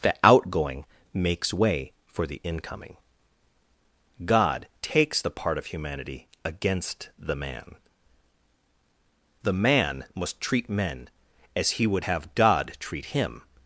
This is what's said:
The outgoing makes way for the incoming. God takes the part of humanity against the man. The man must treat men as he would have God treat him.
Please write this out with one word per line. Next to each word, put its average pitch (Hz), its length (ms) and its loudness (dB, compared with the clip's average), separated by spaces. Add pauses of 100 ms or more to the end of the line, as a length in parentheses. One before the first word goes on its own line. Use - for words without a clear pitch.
The 95 220 2
outgoing 82 600 6 (280)
makes 87 400 -2
way 90 400 0 (140)
for - 180 -4
the 71 180 -10
incoming. - 540 -8 (1300)
God 104 420 2 (140)
takes - 400 2
the - 100 -4
part 80 280 -2
of 73 100 -8
humanity 69 600 -8 (160)
against 92 760 -4
the 76 180 -6
man. 67 400 -10 (1700)
The 98 100 2
man 95 520 0 (100)
must - 260 -6
treat 123 280 -2
men 95 400 -4 (460)
as - 160 0
he 117 160 2
would 95 180 0
have 87 320 -4
God 107 440 4
treat - 280 -10
him. 67 360 -4 (240)